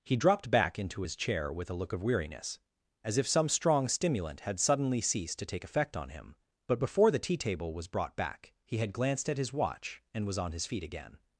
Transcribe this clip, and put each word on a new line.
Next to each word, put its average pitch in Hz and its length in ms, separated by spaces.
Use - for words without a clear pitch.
He 131 120
dropped 147 340
back 107 300
into 98 240
his 85 160
chair 76 360
with 87 160
a 92 60
look 87 180
of 92 120
weariness, 82 560
as 110 160
if 135 80
some 160 220
strong 143 400
stimulant 92 520
had 101 200
suddenly 135 400
ceased - 400
to 98 60
take - 180
effect - 320
on 69 140
him; 65 260
but 120 100
before 196 320
the 139 80
tea 175 180
table 85 380
was 85 140
brought 90 260
back - 380
he 113 140
had 104 140
glanced 131 360
at 143 100
his 123 140
watch - 480
and 107 100
was 101 140
on 87 140
his 82 140
feet 95 200
again. 78 340